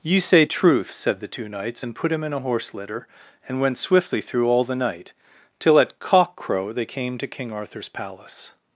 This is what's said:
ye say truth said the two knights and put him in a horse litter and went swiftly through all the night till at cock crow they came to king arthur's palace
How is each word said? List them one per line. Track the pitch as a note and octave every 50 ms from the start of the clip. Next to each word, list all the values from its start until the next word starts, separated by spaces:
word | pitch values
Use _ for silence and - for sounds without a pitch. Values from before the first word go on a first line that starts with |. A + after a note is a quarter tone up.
| -
ye | D#3 F#3 G3
say | F3+ - F#3+ E3 D#3
truth | D3 - - - F3 D3 A2+ F#2 -
said | - - - A#2+ G#2 F#2+
the | G#2+ G2
two | - - A2+ G#2
knights | G2+ G2+ G2 A#2 A#2+ -
and | - A#2+ A2+
put | - - D#3+ D#3+
him | D#3 D#3
in | D3+ D3
a | C3+
horse | B2+ C3 A#2+ A2+ - - -
litter | G#2 G2+ G2+ G#2+ A#2 - _ _ _ - - _ _ _
and | - C3 C3
went | C3+ C3+ B2+
swiftly | - - - F#3 F#3 F3+ - - A2
through | G#2 - - B2 A#2+
all | A#2+ A#2+ B2 B2
the | B2 B2+
night | B2+ C3 A2+ F2 E2+ F2+ - _ _ _ _ _ _ _ _ _ _
till | - E3 D3+ D3+
at | C3 - - _
cock | - - - F#3 F3 - _
crow | - - - G#2 F#2+ F#2+ G#2
they | A2+ A#2+ A#2
came | - - C3+ B2 B2+ B2+
to | A#2 C#3+
king | A#2+ - - C3 A#2
arthur's | A2 G#2 G#2+ - - A2 G2 -
palace | - - G#2 G2 F#2+ F#2+ G2+ - - - - - _ _ _ _ _